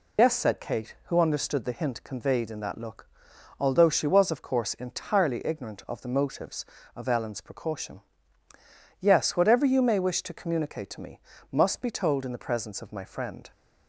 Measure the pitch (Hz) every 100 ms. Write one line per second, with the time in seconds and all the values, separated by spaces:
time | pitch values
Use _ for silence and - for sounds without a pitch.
0 | _ - 247 - 127 - - 120 110 -
1 | - 170 160 147 - 139 127 120 151 117
2 | - 127 139 127 113 107 104 - 113 -
3 | - _ - - - - 139 135 170 -
4 | 147 190 190 151 - 123 107 - 127 -
5 | - 208 160 120 - 120 117 101 - 117
6 | 123 131 143 - 78 - - - - -
7 | 120 120 110 101 - - 160 156 - 92
8 | _ _ _ _ _ - _ - - _
9 | 196 170 - - 180 240 277 262 247 208
10 | 185 175 - - 170 165 151 - 101 -
11 | 80 - _ - - 135 196 - 247 -
12 | 170 139 131 120 - 120 107 101 107 101
13 | 95 - 120 92 - _ _ _